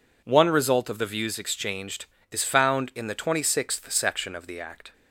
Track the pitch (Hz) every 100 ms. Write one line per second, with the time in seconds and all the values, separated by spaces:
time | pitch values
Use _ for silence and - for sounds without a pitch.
0 | _ _ - 135 170 156 131 127 120 107
1 | 107 107 113 107 101 - 107 95 98 -
2 | - _ _ - - 135 135 135 127 -
3 | 113 104 - 160 143 - 123 - - -
4 | 104 - - 87 87 87 82 82 - _
5 | _